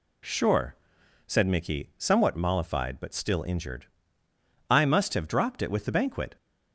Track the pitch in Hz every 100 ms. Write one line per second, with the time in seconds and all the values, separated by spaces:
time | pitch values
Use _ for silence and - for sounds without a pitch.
0 | _ _ - - 226 107 64 - _ _
1 | _ _ - - 95 87 - 71 - _
2 | - 208 180 - 90 90 80 71 64 69
3 | - - - 90 - 87 78 62 - _
4 | _ _ _ _ _ _ _ 127 147 151
5 | - 98 78 120 - - 90 104 - 156
6 | 269 - 71 - _ _ _